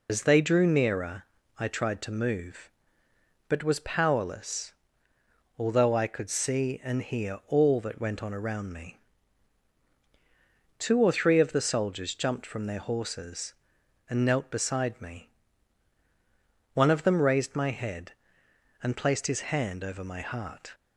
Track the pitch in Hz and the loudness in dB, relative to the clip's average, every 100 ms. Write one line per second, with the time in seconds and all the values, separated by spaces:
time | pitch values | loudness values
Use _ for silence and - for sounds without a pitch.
0 | - 104 - 151 151 170 180 151 120 95 | -4 0 6 6 6 4 6 4 4 2
1 | 87 92 _ _ _ - 113 - 113 101 | -2 -10 _ _ _ -6 -6 -2 -2 -4
2 | - 107 120 101 87 - - _ _ _ | -6 -2 -2 -2 -8 -16 -20 _ _ _
3 | _ _ _ _ _ 147 151 147 - - | _ _ _ _ _ -2 0 -2 -2 0
4 | 160 131 90 95 - - - _ _ _ | 2 2 0 -8 -8 -10 -10 _ _ _
5 | _ _ _ _ _ - 113 120 120 113 | _ _ _ _ _ -4 2 4 4 4
6 | 110 - 107 - - 131 131 135 131 127 | 0 -4 -6 -4 -2 0 -2 -4 -4 -4
7 | - 117 101 98 _ 147 151 131 107 - | -2 -4 -4 -6 _ 4 4 4 -2 -4
8 | 113 104 107 101 110 107 98 85 85 _ | -4 -4 -6 -6 -4 -6 -6 -10 -14 _
9 | _ _ _ _ _ _ _ _ _ _ | _ _ _ _ _ _ _ _ _ _
10 | _ _ _ _ _ _ _ _ - 240 | _ _ _ _ _ _ _ _ 0 4
11 | 214 - 170 165 151 143 - 120 104 95 | 4 4 4 6 4 2 0 -2 -2 -6
12 | 92 - 135 120 - 110 104 101 - 117 | -10 -2 -2 -2 -8 -8 -6 -6 -4 -4
13 | 113 - 87 87 - _ _ _ _ _ | -4 -10 -12 -12 -14 _ _ _ _ _
14 | _ 123 123 131 - 113 - 131 127 110 | _ 0 2 2 0 -6 -2 -2 -2 -6
15 | 87 87 - _ _ _ _ _ _ _ | -14 -14 -18 _ _ _ _ _ _ _
16 | _ _ _ _ _ _ _ - 139 156 | _ _ _ _ _ _ _ 2 4 4
17 | 190 180 139 135 127 143 139 - 117 85 | 2 4 4 2 0 -4 -4 -4 -8 -8
18 | 87 _ _ _ _ _ _ _ 123 120 | -14 _ _ _ _ _ _ _ -4 -2
19 | 143 135 - 135 - 151 110 90 95 95 | 0 0 -2 -4 -2 -2 -2 -4 -8 -8
20 | 95 90 - 123 98 - - - _ | -8 -8 -8 -8 -8 -12 -20 -20 _